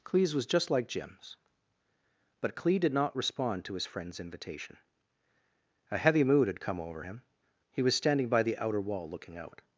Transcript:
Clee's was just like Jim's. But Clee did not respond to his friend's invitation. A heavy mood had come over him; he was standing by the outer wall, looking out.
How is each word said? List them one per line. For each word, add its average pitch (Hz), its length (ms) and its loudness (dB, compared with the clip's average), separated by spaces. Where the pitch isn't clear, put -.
Clee's 185 320 4
was 131 100 2
just - 240 2
like 127 180 2
Jim's. - 500 -10
But - 140 -4
Clee 185 240 2
did 165 140 2
not 143 220 0
respond 120 500 -2
to 101 100 -6
his 90 100 -4
friend's 87 340 -10
invitation. 85 580 -10
A 104 60 -2
heavy 156 260 4
mood 135 240 6
had 92 120 -4
come 92 200 -4
over 82 240 -8
him; 95 220 -12
he 135 120 -2
was 123 120 4
standing 139 340 2
by 117 140 4
the 110 160 0
outer 107 220 0
wall, 98 280 -4
looking 85 280 -10
out. 82 240 -12